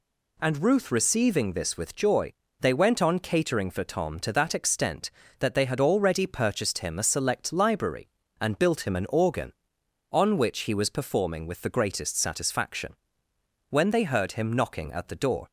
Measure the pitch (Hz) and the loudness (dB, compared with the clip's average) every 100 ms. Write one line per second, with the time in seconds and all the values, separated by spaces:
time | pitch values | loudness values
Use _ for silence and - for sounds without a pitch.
0 | _ _ _ _ 160 147 202 269 - 117 | _ _ _ _ -2 2 4 2 2 2
1 | - 226 247 165 101 87 76 - 85 - | 2 2 4 2 0 -2 -4 -4 -8 0
2 | 208 156 76 _ _ _ 131 131 202 240 | 2 2 0 _ _ _ 0 4 4 4
3 | 165 175 - 165 156 113 95 - 90 - | 2 0 0 0 0 -2 -2 -4 -6 -4
4 | 78 80 - 107 160 - - - 113 73 | -4 -4 -2 -2 -2 -2 -2 -2 -2 -4
5 | - _ - _ 131 135 131 127 139 202 | -12 _ -20 _ -2 0 0 2 2 4
6 | 196 185 190 - 110 - 104 - 87 80 | 4 2 -2 0 0 0 -4 -4 -4 -2
7 | - 147 131 123 - 165 214 214 98 62 | 0 2 0 -2 -2 2 2 2 -2 -4
8 | - _ _ _ 110 101 180 156 - 90 | -14 _ _ _ -4 2 2 2 0 -2
9 | 104 151 180 113 67 _ _ _ _ _ | 0 2 2 0 -8 _ _ _ _ _
10 | _ 147 208 196 110 - - 101 104 - | _ 0 2 2 0 0 -2 0 0 -2
11 | - 113 90 80 80 90 110 127 104 - | -2 0 0 -4 -8 -6 -4 0 -2 -2
12 | 76 - - - - - - - - - | -6 -2 -4 -2 -4 -4 -6 -8 -10 -14
13 | _ _ _ _ _ _ _ 139 190 226 | _ _ _ _ _ _ _ 0 2 2
14 | 185 123 95 - 110 120 117 - 76 67 | 2 0 0 -2 -2 0 -2 -4 -8 -8
15 | - - 135 104 - | -8 -4 -2 -2 -6